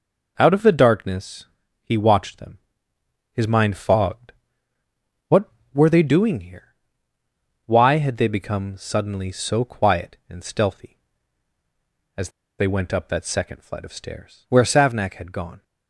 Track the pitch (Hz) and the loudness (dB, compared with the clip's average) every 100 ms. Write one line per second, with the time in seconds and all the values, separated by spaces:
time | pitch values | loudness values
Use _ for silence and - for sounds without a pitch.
0 | _ _ _ - 143 196 220 151 123 107 | _ _ _ 2 2 4 2 4 4 4
1 | - 92 - - - _ _ _ _ 113 | -4 -8 -10 -20 -20 _ _ _ _ 0
2 | 107 101 - - - - _ _ _ _ | 4 2 0 -18 -20 -20 _ _ _ _
3 | _ _ _ - 110 113 107 95 - 98 | _ _ _ -6 -2 0 0 -2 0 0
4 | 95 - - _ _ _ _ _ _ _ | 0 -6 -20 _ _ _ _ _ _ _
5 | _ _ _ - - _ _ 139 156 165 | _ _ _ 0 0 _ _ 2 4 4
6 | 151 147 226 127 87 87 _ _ _ _ | 4 2 0 -4 -10 -20 _ _ _ _
7 | _ _ _ _ _ _ - 117 123 156 | _ _ _ _ _ _ 0 4 4 2
8 | 143 117 113 104 - 101 98 98 - 107 | -2 -2 -2 -2 -4 -6 -6 -12 -6 -6
9 | 104 98 92 - - 110 123 - 104 87 | -4 -8 -8 -10 -6 -4 -4 0 0 0
10 | - _ _ 87 - - 104 - - _ | -4 _ _ -18 -10 -4 -4 -4 -20 _
11 | _ _ _ _ _ _ _ _ _ _ | _ _ _ _ _ _ _ _ _ _
12 | _ - 95 _ _ _ 98 98 90 92 | _ -12 -12 _ _ _ -4 -2 -4 -6
13 | - 85 - - - - _ - - - | -4 -8 -6 -8 -8 -14 _ -14 -14 -16
14 | - - - _ _ 127 117 147 139 117 | -16 -16 -18 _ _ 2 4 2 0 -2
15 | 95 - 92 95 85 62 _ _ | -6 -8 -12 -10 -12 -16 _ _